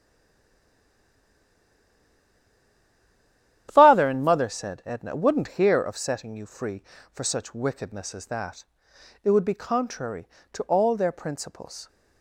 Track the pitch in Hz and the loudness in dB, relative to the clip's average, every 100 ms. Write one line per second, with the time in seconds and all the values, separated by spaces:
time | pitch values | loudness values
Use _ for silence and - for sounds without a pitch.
0 | _ _ _ _ _ _ _ _ _ _ | _ _ _ _ _ _ _ _ _ _
1 | _ _ _ _ _ _ _ _ _ _ | _ _ _ _ _ _ _ _ _ _
2 | _ _ _ _ _ _ _ _ _ _ | _ _ _ _ _ _ _ _ _ _
3 | _ _ _ _ _ _ - - 294 233 | _ _ _ _ _ _ 2 10 10 10
4 | 139 131 147 165 120 - 107 90 - 120 | 4 2 2 2 0 -4 -10 -10 -10 -10
5 | 104 151 226 302 147 - 196 151 - - | -8 0 0 0 -4 0 2 2 0 -6
6 | - 123 113 110 104 - 113 98 _ - | -6 -6 -8 -12 -14 -10 -10 -10 _ -20
7 | - - 123 120 - 117 135 - 98 104 | -20 -8 -6 -6 -8 -6 -6 -6 -10 -10
8 | - 98 - 117 92 - - _ _ - | -12 -14 -8 -8 -8 -12 -20 _ _ -20
9 | - _ 202 202 190 196 - 240 247 - | -20 _ 0 2 0 -8 -4 -4 -4 -8
10 | 120 95 - - _ - - 180 226 226 | -10 -10 -14 -20 _ -12 -2 0 2 0
11 | 180 - 160 143 - - - - - _ | -4 -4 -10 -10 -12 -16 -18 -18 -20 _
12 | _ _ | _ _